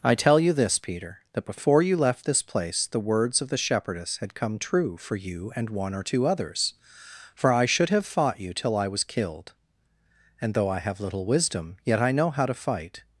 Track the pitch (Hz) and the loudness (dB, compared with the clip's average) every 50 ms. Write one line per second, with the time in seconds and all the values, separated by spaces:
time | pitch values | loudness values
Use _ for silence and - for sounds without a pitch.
0 | - 131 120 - - 151 147 160 165 175 165 143 120 95 - - - - 90 87 | 4 4 2 6 6 6 6 6 6 4 2 2 2 2 0 -4 -4 -6 -8 -8
1 | 90 87 92 - _ _ - - - - 101 - - 147 139 151 175 185 185 170 | -8 -12 -14 -18 _ _ -8 -6 -6 -6 -12 -2 2 4 4 6 4 4 2 2
2 | 143 123 120 - - - 139 - - - - 101 87 85 - - - - - 117 | 2 2 2 0 -2 0 0 0 -2 0 -2 -2 -2 -2 -4 -4 -4 -2 -4 -4
3 | 101 107 110 110 113 123 120 - 139 131 139 123 - - 127 107 - - 90 85 | 0 2 2 2 2 2 0 -2 -2 -2 -4 -4 0 0 0 0 0 -4 -8 -8
4 | 85 - - - 107 98 - - - 110 107 104 - - - 180 175 104 85 82 | -6 -8 -6 -6 -8 -10 -4 -4 -4 -4 -2 -4 -4 0 0 2 2 0 -4 -8
5 | - - 110 98 95 92 87 85 90 113 - 123 117 107 107 98 95 95 98 98 | -6 -6 -6 -6 -4 -8 -8 -8 -8 -8 -6 -6 -6 -4 -4 -4 -4 -2 -4 -4
6 | 95 - - 127 127 156 190 160 95 76 - - - - - _ _ - - - | -4 0 0 2 2 2 2 0 -4 -6 -4 -4 -4 -4 -4 _ _ -20 -20 -20
7 | - - - - - - _ - - 135 120 120 123 120 - - 170 170 208 208 | -20 -20 -20 -20 -20 -20 _ 2 4 4 4 4 4 2 4 2 2 4 4 0
8 | 196 - - 180 151 131 - - 98 90 90 - - 123 110 104 101 98 98 101 | 0 0 0 2 2 2 0 -2 -8 -8 -6 -2 -2 0 0 2 0 0 -2 -4
9 | - - - 123 107 85 78 80 - - _ _ _ _ _ _ _ _ _ _ | -4 -2 -2 -2 -2 -2 -4 -12 -16 -18 _ _ _ _ _ _ _ _ _ _
10 | _ _ _ _ _ _ _ _ 120 110 101 113 101 98 95 92 - 104 98 101 | _ _ _ _ _ _ _ _ -6 0 0 2 2 2 0 -2 -2 -4 -6 -4
11 | 104 92 92 98 92 101 131 165 165 - - 87 80 82 92 _ _ 123 113 107 | -6 -6 -4 -4 0 0 2 2 2 0 -2 -4 -8 -8 -14 _ _ 0 2 4
12 | 120 127 131 143 160 170 139 147 135 127 120 - - - 120 87 78 87 - - | 4 2 2 2 0 0 0 0 0 0 -2 -4 -4 -4 -4 -4 -6 -10 -16 -20
13 | - _ _ _ | -20 _ _ _